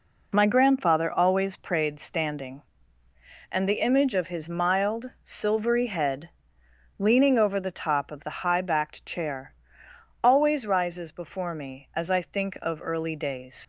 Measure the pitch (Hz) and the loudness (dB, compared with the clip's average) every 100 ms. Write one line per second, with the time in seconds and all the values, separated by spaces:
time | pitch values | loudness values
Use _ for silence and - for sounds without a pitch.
0 | _ _ _ 202 208 247 269 262 175 160 | _ _ _ 2 4 4 4 4 2 2
1 | 165 - 180 190 196 - - 165 151 147 | 2 2 2 2 -2 -4 -2 -2 -2 -2
2 | - 170 156 147 131 135 _ _ _ _ | -4 -2 -4 -6 -10 -14 _ _ _ _
3 | _ _ - - - - 190 208 247 262 | _ _ -20 -20 -6 -2 0 0 2 4
4 | 277 196 170 175 160 170 175 190 202 226 | 2 0 -2 -6 -4 0 2 2 0 -2
5 | 247 _ - - 214 220 226 240 240 185 | -10 _ -4 -2 0 0 0 0 0 0
6 | 143 135 165 _ _ _ _ _ _ - | -2 -2 -10 _ _ _ _ _ _ -2
7 | 202 247 277 247 208 196 185 - 170 147 | 2 4 6 4 2 0 -4 -6 -2 -2
8 | 143 147 147 - 175 180 180 156 151 - | -2 -10 -10 -4 0 0 0 0 -2 -8
9 | - - 156 135 139 _ _ - - - | -8 -4 -4 -4 -10 _ _ -20 -20 -20
10 | _ _ 247 269 302 302 214 190 175 175 | _ _ 4 6 4 0 0 0 0 -4
11 | 165 - 165 196 180 160 135 131 _ 160 | -8 -10 -10 -6 -6 -6 -10 -12 _ -6
12 | 170 185 180 202 196 - 170 151 170 165 | 0 -2 -2 -4 -4 -4 -4 -4 -4 -4
13 | 165 156 143 131 127 - | -4 -4 -6 -6 -4 -4